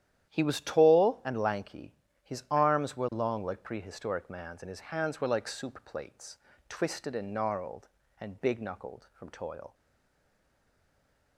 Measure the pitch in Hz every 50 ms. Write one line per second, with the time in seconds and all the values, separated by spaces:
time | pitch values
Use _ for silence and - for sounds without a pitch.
0 | _ _ _ _ _ _ - - 156 147 139 - - - - 160 160 160 160 170
1 | 190 220 262 - - 131 123 113 107 107 104 101 98 - - - - - _ _
2 | _ _ _ _ _ _ 131 120 - _ 151 147 151 151 151 147 147 131 - 127
3 | 127 120 117 110 113 113 113 107 98 90 95 - _ - 120 107 92 98 - -
4 | - 110 98 87 - - 92 90 85 82 87 90 - 92 92 - - - 165 160
5 | 160 156 143 - 143 127 120 110 104 - - - - 127 - - _ - - 78
6 | 71 - _ _ - - - _ _ - - _ _ _ - - 175 160 - -
7 | - 143 123 113 101 98 104 110 110 110 104 95 90 65 - - - _ _ _
8 | _ _ _ _ 113 104 95 - - 127 120 117 110 98 92 - - - - -
9 | - _ _ _ 95 82 - - 90 80 78 - - - _ _ _ _ _ _
10 | _ _ _ _ _ _ _ _ _ _ _ _ _ _ _ _ _ _ _ _
11 | _ _ _ _ _ _ _